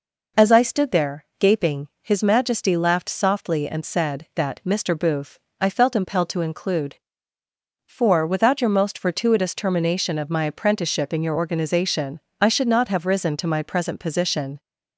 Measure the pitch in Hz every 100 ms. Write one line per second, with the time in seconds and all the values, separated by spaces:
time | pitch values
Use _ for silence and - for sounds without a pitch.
0 | _ _ _ - 214 233 247 - 285 170
1 | 143 147 _ _ 196 220 165 143 143 _
2 | - 202 202 226 247 233 202 170 170 175
3 | - - 190 196 - 160 143 156 - 180
4 | 156 143 - - 143 - 180 208 - 160
5 | 170 143 143 _ _ _ 196 - 247 226
6 | 185 190 175 180 165 156 - 175 143 -
7 | _ _ _ _ _ _ _ _ _ -
8 | 233 170 160 185 226 277 226 202 202 -
9 | 185 - 233 220 180 - 196 180 165 185
10 | - 156 147 160 156 - 208 208 170 -
11 | 143 160 160 156 170 165 160 175 185 -
12 | 139 151 _ _ 214 220 247 233 247 190
13 | 175 190 170 147 170 156 151 180 165 -
14 | 170 165 175 160 170 156 _ _ _